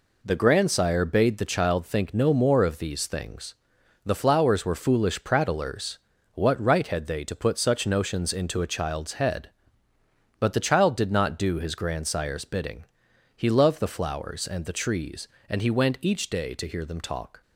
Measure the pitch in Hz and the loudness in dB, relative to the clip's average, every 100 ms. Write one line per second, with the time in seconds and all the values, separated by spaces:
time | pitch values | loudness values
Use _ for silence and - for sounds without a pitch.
0 | _ _ - 90 110 165 202 - 87 87 | _ _ -2 2 4 4 2 2 2 2
1 | 82 107 113 104 98 - 87 90 85 107 | 2 4 2 2 -4 0 2 0 0 -2
2 | 95 107 143 139 127 135 90 76 80 71 | 0 0 2 4 4 4 2 0 -8 -6
3 | - 80 55 - - - _ _ _ _ | -6 -6 -8 -12 -16 -18 _ _ _ _
4 | 101 98 131 151 147 101 92 85 - 123 | -4 0 4 4 4 2 0 -2 2 2
5 | 101 - - 131 151 78 69 - - - | 2 -2 0 0 0 -4 -6 -8 -10 -12
6 | _ _ _ - 104 135 113 165 - 85 | _ _ _ 0 0 2 2 2 2 -4
7 | 76 78 73 87 113 107 - 120 101 98 | -4 -6 -6 0 0 2 0 0 2 0
8 | 98 95 87 95 90 92 85 - 78 78 | 0 -2 -2 -2 -2 -2 -2 -2 -4 -4
9 | 78 - 139 - - _ _ _ _ _ | -8 -2 -2 -2 -12 _ _ _ _ _
10 | _ _ _ _ 110 117 - 165 190 113 | _ _ _ _ 0 0 2 4 4 2
11 | 101 101 95 85 98 82 80 85 85 82 | 0 2 0 0 -2 0 -4 -4 -4 -4
12 | 80 80 73 71 - 98 80 57 - _ | -4 -4 -4 -6 -6 -6 -6 -12 -18 _
13 | _ _ _ _ 117 117 151 151 101 - | _ _ _ _ 2 6 4 4 -4 -2
14 | 82 71 - - - 92 85 - - 98 | -4 -4 -8 -8 -6 -6 -6 -4 -2 -2
15 | 67 - - _ _ 101 113 113 131 127 | -4 -10 -16 _ _ -2 0 2 0 0
16 | 180 202 - 90 67 64 80 87 80 85 | -2 -2 -2 -4 -4 -8 -8 -6 -6 -8
17 | - 65 - - _ | -6 -8 -8 -18 _